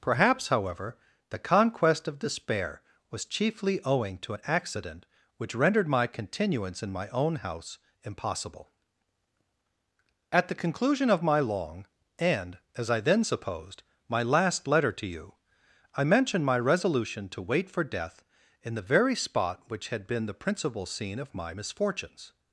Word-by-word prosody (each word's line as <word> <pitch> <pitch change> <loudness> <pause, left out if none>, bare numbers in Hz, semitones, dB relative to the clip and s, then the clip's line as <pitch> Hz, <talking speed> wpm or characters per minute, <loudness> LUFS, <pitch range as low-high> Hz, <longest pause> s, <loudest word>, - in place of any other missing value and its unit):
Perhaps, 260 +7 +4
however, 95 - -2 0.3
the - - -8
conquest 170 -5 +4
of 150 -3 -6
despair - - -3 0.3
was - - -5
chiefly 205 -3 -1
owing 125 -8 0
to - - -8
an - - -6
accident - - -3 0.3
which - - -7
rendered 180 - +4
my 125 -3 +3
continuance 115 - -3
in 105 - -5
my 95 +1 -6
own 150 +6 0
house 85 - -9 0.3
impossible. - - -6 1.6
At 180 +2 +4
the 185 - -3
conclusion 255 - +1
of 180 -4 +5
my 150 -2 +4
long, 100 - -4 0.3
and, 100 - 0 0.2
as 120 -1 -4
I 115 -2 +2
then 215 - +4
supposed, 220 - -5 0.2
my 115 0 +1
last 165 +6 +3
letter 150 +1 +4
to 105 - -8
you, 85 -4 -11 0.6
I 140 - +1
mentioned 200 - +4
my 130 -2 +3
resolution 125 - +1
to 95 - -9
wait 185 - 0
for 175 -1 -1
death 95 - -7 0.4
in 115 - -7
the 110 - -5
very 245 - +4
spot - - -1
which - - -7
had 95 - -6
been 120 -2 -2
the 100 - -7
principal 155 - -3
scene 105 +5 -6
of 145 - -10
my 85 +1 -8
misfortunes. 195 - -5
140 Hz, 155 wpm, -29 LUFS, -, 1.6 s, of